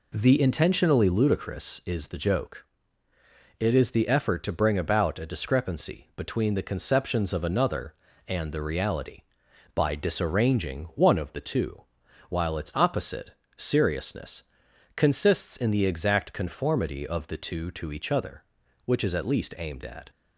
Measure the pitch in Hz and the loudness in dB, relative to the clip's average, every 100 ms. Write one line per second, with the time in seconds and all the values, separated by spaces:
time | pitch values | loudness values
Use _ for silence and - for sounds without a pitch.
0 | _ 110 120 147 135 - 170 185 170 135 | _ 2 4 6 4 4 2 4 4 6
1 | 98 92 139 95 - - - - - 85 | 4 4 4 2 -2 -8 -8 -8 -6 -6
2 | 76 73 101 90 - - _ _ _ _ | -6 -4 0 0 -4 -16 _ _ _ _
3 | _ _ _ _ _ _ 113 127 120 117 | _ _ _ _ _ _ 4 4 4 2
4 | 110 139 - 85 - 85 107 101 80 107 | 2 2 0 -2 -4 0 2 2 2 2
5 | 87 - 90 - - 131 110 82 - - | 2 -2 -8 -6 0 0 0 -6 -6 -10
6 | - - 87 113 107 98 - 92 - 135 | -14 -10 -6 -2 0 -2 -2 -4 2 0
7 | - 117 101 87 85 101 131 67 62 _ | 2 -2 0 0 0 0 0 -2 -8 _
8 | _ _ - 90 80 78 76 82 104 78 | _ _ -6 -4 -4 -4 -2 -2 0 -2
9 | - - _ _ _ _ _ - 76 76 | -6 -14 _ _ _ _ _ -2 0 0
10 | 85 - 85 90 123 123 80 67 82 - | -2 0 0 2 2 2 -2 -8 -10 2
11 | 175 95 76 73 - 135 - - _ _ | 4 4 -2 -8 -4 -2 -2 -6 _ _
12 | _ - - 87 82 78 - 135 175 104 | _ -20 -6 -2 -2 -2 -6 0 0 0
13 | - 58 - _ _ - - 147 117 69 | -4 -6 -10 _ _ -6 0 2 2 0
14 | - - - - _ _ _ _ _ - | -6 -8 -12 -12 _ _ _ _ _ 2
15 | 147 135 208 185 - - 117 104 95 82 | 4 6 4 4 0 -2 0 4 2 2
16 | 101 101 - - 92 - 143 151 82 69 | 2 2 0 -6 -6 -2 -2 0 -2 -4
17 | 71 85 78 80 - 85 82 - 80 73 | -4 -4 -4 -8 -6 -6 -6 -6 -8 -8
18 | - 143 - - _ _ _ _ - 123 | -2 -2 -4 -16 _ _ _ _ -4 0
19 | 98 87 101 135 - - 80 67 67 71 | 0 0 0 -2 -2 -6 -8 -8 -12 -14
20 | 67 _ _ | -18 _ _